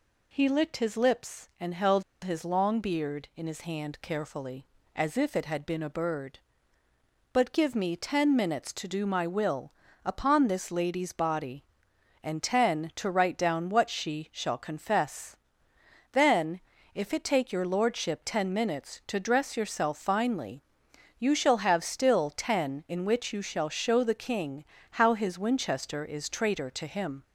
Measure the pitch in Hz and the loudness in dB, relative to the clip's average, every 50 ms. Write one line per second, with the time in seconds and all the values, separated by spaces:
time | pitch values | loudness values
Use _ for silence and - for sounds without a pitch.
0 | _ _ _ _ _ _ - - 277 269 269 294 320 311 - - 233 220 208 220 | _ _ _ _ _ _ -2 0 2 2 4 2 0 0 -2 -4 -4 -2 0 2
1 | 233 262 226 233 - - - - - _ _ _ 180 175 175 175 202 196 196 196 | 4 4 4 2 -4 -16 -16 -16 -18 _ _ _ -8 -8 -4 0 4 4 4 4
2 | 190 _ _ _ - 185 170 160 - 170 180 185 190 208 220 226 202 202 170 160 | 2 _ _ _ -6 -6 -6 -4 -4 0 2 2 2 2 0 0 0 -2 -2 -2
3 | 151 143 147 147 143 _ _ - 165 160 156 - - 170 165 151 151 147 147 - | -2 -4 -4 -8 -10 _ _ -8 -8 -8 -8 -8 -8 -8 -6 -6 -6 -8 -8 -10
4 | - - 165 147 156 - - 147 135 131 127 135 - _ _ _ _ _ _ - | -8 -6 -4 -4 -4 -6 -8 -8 -8 -8 -10 -10 -14 _ _ _ _ _ _ -2
5 | 156 156 - 247 294 285 - 175 - 156 160 147 147 - 165 160 156 151 - 170 | -2 0 2 0 0 2 0 -2 -2 -2 -6 -4 -2 -4 -4 -4 -4 -4 -4 -2
6 | 165 170 165 143 135 135 - - _ _ _ _ _ _ _ _ _ _ _ _ | -2 -2 -2 -4 -6 -10 -14 -20 _ _ _ _ _ _ _ _ _ _ _ _
7 | _ _ _ _ _ _ _ 254 254 - - - 311 285 240 226 190 175 170 - | _ _ _ _ _ _ _ 0 0 2 2 0 0 2 2 0 0 0 -2 -4
8 | - - 285 285 294 294 277 254 208 170 156 123 - - - - - 185 180 196 | -6 -2 0 2 4 6 4 4 4 2 -2 -4 -6 -10 -10 -10 -8 -4 -4 -2
9 | 208 202 190 180 170 170 180 208 214 185 143 131 127 147 _ _ _ - _ _ | -2 0 0 0 -2 0 0 0 0 0 0 -2 -6 -12 _ _ _ -20 _ _
10 | _ - - - - 269 294 302 277 214 185 185 - - 175 175 175 175 175 180 | _ -6 -6 -2 2 4 6 6 6 4 2 -2 -4 -4 -2 0 0 0 -2 -4
11 | 180 175 - - 165 160 156 156 151 127 127 143 _ _ _ _ _ _ _ _ | -6 -6 -2 -2 0 0 0 -2 -4 -8 -12 -14 _ _ _ _ _ _ _ _
12 | _ _ _ _ - 156 156 156 - - - 247 247 202 160 156 160 160 _ - | _ _ _ _ -8 -6 -6 -4 -2 0 4 4 4 4 2 0 -4 -6 _ -6
13 | - 202 175 185 180 185 - - 175 170 165 165 170 180 202 233 - - - - | -4 0 2 4 2 2 2 0 0 0 0 0 -2 2 2 2 2 2 -2 -6
14 | - 165 151 151 156 _ _ - - 151 123 - - - 156 151 - - 214 185 | -6 -6 -6 -6 -8 _ _ -6 -4 -4 -4 -4 -6 -10 -10 -10 -2 0 2 2
15 | 151 - - - - - - _ _ _ _ _ _ _ _ _ _ _ - - | 2 0 -4 -14 -16 -16 -20 _ _ _ _ _ _ _ _ _ _ _ -20 -20
16 | _ _ - 254 294 302 233 175 156 156 175 185 _ _ _ _ _ _ _ 147 | _ _ 2 4 6 6 6 4 4 0 -4 -8 _ _ _ _ _ _ _ -6
17 | 190 - - 311 _ - 294 262 254 - - 180 180 180 185 196 226 233 233 - | -4 -2 -4 -4 _ 2 2 2 2 2 -2 -2 0 0 2 2 2 2 0 -2
18 | - 175 151 - _ - - 220 190 190 185 208 233 208 151 139 - - - - | -4 -4 -4 -4 _ -4 -2 0 0 0 0 0 0 0 -2 -4 -6 -12 -18 -16
19 | _ - - 196 190 226 240 262 277 - - 240 214 - - - 170 151 151 - | _ -6 -4 -4 0 2 2 2 2 0 -4 -4 -4 -4 -2 -2 -2 -2 -2 -2
20 | - - 190 208 240 247 226 170 120 98 117 143 _ _ _ _ _ _ - _ | 0 0 2 2 2 0 -2 -2 -6 -8 -12 -14 _ _ _ _ _ _ -20 _
21 | - _ _ _ 233 269 294 - - 302 240 208 196 202 175 170 170 - - - | -20 _ _ _ 0 2 2 4 6 4 4 4 4 4 4 4 2 -4 -4 2
22 | 262 262 240 185 151 147 - - - - 226 185 151 135 135 143 - - 170 175 | 4 4 6 4 2 0 -4 -6 -2 0 0 0 0 -2 -4 -8 -8 -6 -6 -4
23 | 180 202 226 240 - - - 202 196 - - 226 208 151 - - - - 233 240 | 0 0 0 0 0 -6 -6 -6 -8 -4 -2 -2 -2 -2 -2 -4 0 2 4 4
24 | 254 226 214 - - - 247 208 165 143 135 147 - _ - - - _ - - | 4 2 -2 -2 -4 -4 -4 -2 -2 -4 -6 -10 -14 _ -20 -20 -20 _ 2 4
25 | 226 233 233 208 220 190 175 180 196 226 262 254 - - 139 131 - - - 147 | 4 4 4 2 0 -4 -2 -2 0 0 0 0 0 -2 -2 -4 -4 -6 -6 -6
26 | 151 - 147 151 143 - - - 226 214 196 - 143 127 _ - 160 143 - 202 | -6 -6 -8 -8 -8 -8 -4 -2 0 0 0 -2 -4 -8 _ -8 -10 -6 -6 -6
27 | 196 156 135 139 - _ | -4 -4 -6 -10 -12 _